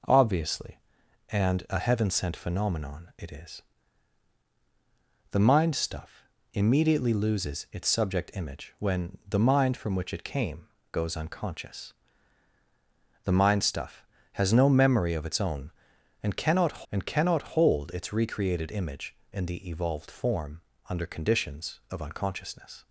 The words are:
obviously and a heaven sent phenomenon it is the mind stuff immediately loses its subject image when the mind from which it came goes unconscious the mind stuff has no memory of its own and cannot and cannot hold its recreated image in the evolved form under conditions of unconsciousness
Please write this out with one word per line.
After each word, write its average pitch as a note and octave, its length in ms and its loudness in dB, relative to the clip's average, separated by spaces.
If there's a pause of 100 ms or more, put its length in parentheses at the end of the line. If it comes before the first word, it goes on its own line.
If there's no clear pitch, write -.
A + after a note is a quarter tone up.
obviously G#2+ 680 2 (540)
and F#2 380 2
a F#2+ 80 -2
heaven A2 320 2
sent F2+ 260 -2
phenomenon F2 840 -4
it E2+ 120 -10
is D#2 300 -14 (1700)
the - 80 2
mind D3 360 6
stuff - 480 -8 (300)
immediately B2+ 600 2
loses G2+ 580 -2
its - 160 -6
subject G2 460 0
image D2+ 460 -8
when F#2 380 -2 (120)
the G2+ 100 0
mind C3 380 2
from G2 180 -4
which F#2 180 -4
it F2+ 120 -10
came E2 400 -6 (260)
goes E2 240 -2
unconscious - 760 -8 (1300)
the G2 80 0
mind G2 320 4
stuff - 400 -6 (300)
has G2 180 2
no B2+ 160 8
memory C3 460 4
of D#2 120 -2
its - 140 -4
own D#2 320 -2 (500)
and G#2 140 0
cannot E3+ 540 0
and G2+ 140 -2
cannot E3+ 500 0
hold E2 380 4
its - 200 -6
recreated F#2+ 600 0
image E2+ 420 -6 (180)
in F#2 140 -2
the F2 240 -6
evolved E2 400 -4
form D#2+ 520 -4 (280)
under E2 160 -2
conditions D#2 760 -2 (120)
of E2 100 -8
unconsciousness - 800 -8 (100)